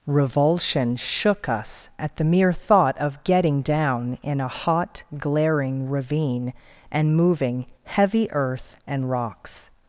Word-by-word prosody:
Revulsion 145 -2 +2
shook 205 +10 0
us 110 -3 -4
at 155 -1 -6
the 160 - -1
mere 180 +3 +5
thought 180 -4 +4
of 145 0 -4
getting 170 -7 +3
down 130 -4 -1
in 145 -1 -2
a 130 - -2
hot, 170 +6 -2
glaring 145 -3 0
ravine 130 -2 -2 0.4
and 155 +1 +2
moving 135 -8 +2 0.2
heavy 210 +2 +1
earth 130 -4 -3
and 135 -2 -3
rocks. 120 -6 -5
145 Hz, 125 wpm, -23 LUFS, 130-160 Hz, 0.4 s, mere